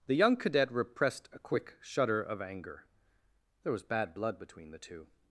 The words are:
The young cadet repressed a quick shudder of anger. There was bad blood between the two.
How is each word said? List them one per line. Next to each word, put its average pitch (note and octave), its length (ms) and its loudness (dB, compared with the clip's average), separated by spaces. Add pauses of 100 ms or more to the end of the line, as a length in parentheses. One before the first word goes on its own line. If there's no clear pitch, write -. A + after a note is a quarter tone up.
The C3 80 4
young G#3+ 200 6
cadet C#3+ 360 2
repressed - 600 0
a - 80 -16
quick - 420 -4
shudder A2+ 400 2
of G2+ 200 -6
anger. F2+ 460 -10 (760)
There D3+ 80 -2
was G#2+ 120 -4
bad A2 300 -2
blood G#2 260 -4
between E2 320 -16
the D#2+ 80 -16
two. D#2+ 280 -14 (220)